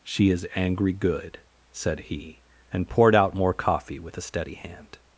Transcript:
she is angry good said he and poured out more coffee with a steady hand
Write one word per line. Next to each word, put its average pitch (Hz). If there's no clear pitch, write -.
she 98
is 87
angry 92
good 90
said -
he 71
and 92
poured 113
out 98
more 92
coffee 76
with -
a -
steady 80
hand -